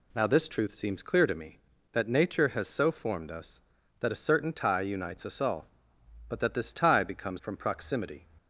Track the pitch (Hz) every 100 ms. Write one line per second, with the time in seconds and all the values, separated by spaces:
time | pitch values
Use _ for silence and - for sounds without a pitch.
0 | _ 110 107 147 - - 107 - 104 95
1 | - 180 139 80 80 - _ _ _ 117
2 | 110 127 175 - 143 117 98 - 151 -
3 | 117 92 78 82 - - _ _ _ _
4 | 117 104 - 156 156 - 110 92 98 98
5 | 87 92 104 - 135 82 - _ _ _
6 | - - - 117 117 123 113 - 165 120
7 | 90 95 98 90 - 98 110 95 - 127
8 | 90 73 - -